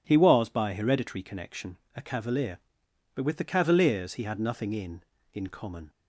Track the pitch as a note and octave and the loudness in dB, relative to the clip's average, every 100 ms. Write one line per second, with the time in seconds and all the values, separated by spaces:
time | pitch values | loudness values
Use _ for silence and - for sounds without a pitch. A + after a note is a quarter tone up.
0 | - D3+ F3+ B2+ A2+ A#2 G#2+ F#2+ A2 C3+ | 4 6 8 6 4 -2 -2 -2 0 0
1 | A#2+ G2 - F#2+ F2 - F#2 F2+ _ - | -2 -8 -8 -10 -10 -12 -12 -14 _ -16
2 | - B2 A2 C3 A#2 F2 _ _ _ _ | -8 -6 -2 -2 -4 -8 _ _ _ _
3 | _ - C3+ D3+ - F#3 D#3+ F3 E3+ G2+ | _ -6 -4 -4 -2 0 4 6 4 2
4 | F2+ - G#2+ G#2 A2 A#2+ G#2 G#2+ F#2 E2 | -4 -6 -6 -2 -4 -2 -4 -4 -6 -12
5 | _ _ _ G2+ F#2+ - G#2 F2 D#2 _ | _ _ _ -10 -8 -8 -12 -12 -16 _